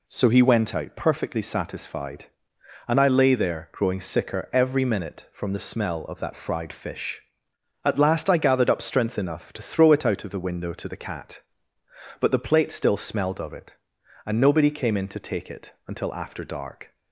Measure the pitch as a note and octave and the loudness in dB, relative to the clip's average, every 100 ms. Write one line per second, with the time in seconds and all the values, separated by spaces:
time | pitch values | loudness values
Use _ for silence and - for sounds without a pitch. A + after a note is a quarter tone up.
0 | _ - A#2+ B2 B2 A#2 A2 E2+ D2 - | _ 2 4 6 6 4 2 -2 -6 0
1 | E3 D3 C3 A2+ - G2+ E2+ F#2 - D2+ | 0 0 -4 -4 -2 -2 -4 -6 -6 -6
2 | C#2+ C#2+ - _ _ _ - - - B2 | -8 -10 -18 _ _ _ -20 -16 -2 2
3 | C#3 C3 C3+ B2 F#2 E2 E2 - F#2+ F#2+ | 4 4 4 4 0 -2 -10 -2 0 0
4 | - B2 - F#2+ - B2+ C3 C3 C3 G#2+ | 0 0 0 -6 -2 0 2 0 0 -2
5 | E2 - - - G2+ G2 - A2+ G2+ E2 | -4 -10 -20 -8 -4 -2 -2 -2 -2 -4
6 | D2+ F2 F2 - - E2 E2 - E2+ D2 | -6 -8 -8 -8 -6 -4 -6 -10 -10 -8
7 | - - _ _ _ _ _ _ C#3+ C#3 | -8 -10 _ _ _ _ _ _ -4 2
8 | D3 D#3+ - E3+ D3 B2+ B2 A2+ - C3+ | 2 4 2 2 2 4 2 2 0 0
9 | A2+ - F#2 E2 - - - - D#3+ D3 | 0 -2 -4 -6 -12 -12 -6 4 6 6
10 | A#2+ G2 F#2+ G2 F2+ F2 F2 E2 F2+ E2+ | 4 0 -4 -4 -4 -4 -4 -6 -10 -10
11 | - D#2 - - _ _ _ _ _ - | -10 -10 -12 -20 _ _ _ _ _ -20
12 | - - B2 B2 - D#3+ D3+ - A#2+ G2+ | -20 -2 0 0 2 2 2 0 0 2
13 | - A2 F#2+ F#2 D#2 D2 - _ _ _ | 0 -2 -2 -4 -8 -10 -16 _ _ _
14 | _ - - A2 C3+ D3+ D3 D3 A#2+ G#2 | _ -14 -4 2 4 4 2 2 0 0
15 | F#2+ G2+ - F2+ - - - _ - - | -2 -6 -4 -6 -6 -14 -14 _ -12 -6
16 | F#2 F2 E2 - D#2 D2+ C#2 - - _ | -6 -6 -10 -10 -8 -8 -8 -14 -20 _
17 | _ | _